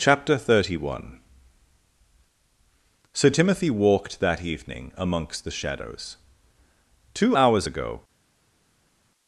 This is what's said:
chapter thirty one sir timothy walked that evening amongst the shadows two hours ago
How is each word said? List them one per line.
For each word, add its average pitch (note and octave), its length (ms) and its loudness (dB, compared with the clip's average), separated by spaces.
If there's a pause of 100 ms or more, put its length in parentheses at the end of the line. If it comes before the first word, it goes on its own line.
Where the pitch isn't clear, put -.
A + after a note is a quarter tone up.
chapter C#3+ 380 2
thirty E2+ 540 0
one - 260 -12 (1900)
sir - 160 4
timothy F3+ 400 2
walked G2+ 500 2
that E2+ 220 0
evening C2+ 560 -10
amongst F2 460 -4
the E2 80 -10
shadows - 680 -10 (960)
two A3+ 240 2
hours A#2 320 4
ago C2 380 -8 (1300)